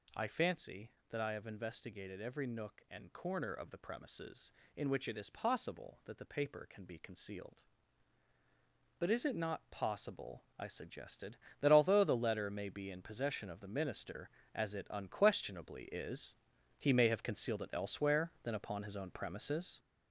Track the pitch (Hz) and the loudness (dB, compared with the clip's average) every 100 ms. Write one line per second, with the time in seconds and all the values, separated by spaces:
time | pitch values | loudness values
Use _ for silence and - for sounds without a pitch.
0 | - - 110 - 175 175 - 98 107 _ | -10 -4 -4 2 2 2 -6 -8 -14 _
1 | _ 113 110 107 110 107 113 - 120 101 | _ -2 -2 -2 -4 -4 -4 -4 -8 -8
2 | 95 95 113 139 131 117 107 - _ 95 | -8 -6 -6 -4 -2 -2 -6 -10 _ -14
3 | 110 - 175 185 113 - 80 - - 65 | -12 -8 -4 -2 -2 -4 -8 -10 -10 -10
4 | - - - - - - - - 143 135 | -8 -8 -8 -10 -14 -16 -16 -4 0 0
5 | 123 110 104 - 226 247 - 85 52 - | -2 -6 -8 0 2 2 0 -6 -12 -12
6 | - 110 - - 143 - - - 92 82 | -12 -10 -6 -2 -2 -4 -12 -14 -12 -12
7 | - 92 - 95 - - _ _ _ _ | -12 -10 -8 -8 -10 -16 _ _ _ _
8 | _ _ _ _ _ _ _ _ _ _ | _ _ _ _ _ _ _ _ _ _
9 | 175 233 302 180 165 160 _ - 117 104 | 2 2 2 0 -2 -2 _ -2 0 0
10 | - 95 62 - _ - 107 - 85 - | -4 -6 -10 -10 _ -8 -8 -6 -10 -10
11 | - - 98 - - - 147 151 151 202 | -10 -8 -10 -10 -20 2 10 10 10 6
12 | 180 123 117 107 101 101 101 104 98 92 | 6 4 4 2 0 -2 -4 -4 -6 -6
13 | - 107 139 - 98 95 95 120 151 104 | -8 -2 -2 -2 -6 -8 -4 -2 -2 -2
14 | - 85 92 - - - 107 101 - 101 | -8 -10 -10 -16 -10 -4 -2 -2 -4 -6
15 | 98 - 196 - - 92 80 67 58 87 | -6 6 6 6 -4 -6 -8 -10 -6 -4
16 | 76 127 - - _ _ _ _ 147 127 | -2 -4 -6 -10 _ _ _ _ 6 8
17 | 117 113 - 104 - 104 - 87 95 - | 8 6 0 -2 0 -2 -2 -2 0 2
18 | 147 147 170 - 127 110 - 104 104 101 | 4 4 2 -4 -4 -4 -2 -4 -2 -4
19 | 95 - 92 95 - 151 180 - _ _ | -6 -6 -4 -2 0 0 -2 -10 _ _
20 | _ | _